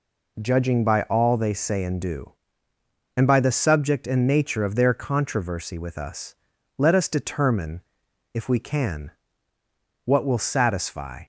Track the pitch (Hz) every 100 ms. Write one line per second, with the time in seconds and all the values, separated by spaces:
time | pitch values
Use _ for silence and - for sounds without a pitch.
0 | _ _ _ - 110 127 127 120 113 107
1 | - 113 117 120 110 98 - 101 90 90
2 | 90 73 - _ _ _ _ _ _ _
3 | _ - 131 139 127 - 156 156 143 139
4 | - 127 123 147 143 110 101 107 123 120
5 | - 143 139 110 87 85 - 85 85 80
6 | 73 - - _ _ _ _ - 147 185
7 | - 151 - - 139 110 78 85 _ _
8 | _ _ _ 117 - 123 - 147 120 78
9 | 73 _ _ _ _ _ _ _ _ _
10 | - 135 135 120 - 139 120 95 - -
11 | 67 65